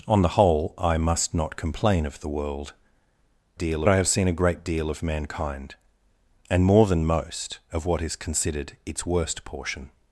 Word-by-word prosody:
On 105 -2 +5
the 85 - +4
whole, 80 -1 +4
I 85 -3 +1
must 80 +1 +1
not 80 -3 -2
complain 85 +1 0
of 70 - -9
the 75 - -7
world, 75 -1 -6 0.8
deal 80 -3 -3
I 95 - +7
have 95 -1 +2
seen 95 0 +4
a - - +3
great 85 -2 0
deal 80 -3 -3
of 75 - -7
mankind, 75 -3 -6 0.7
and 90 0 +4
more 105 +4 +8
than 85 -5 +1
most, 80 -2 -3
of 80 0 -5
what 85 -1 0
is 80 - -4
considered 75 -3 -3
its - - -6
worst 85 -5 -2
portion. - - -8
80 Hz, 180 wpm, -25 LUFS, 75-90 Hz, 0.8 s, more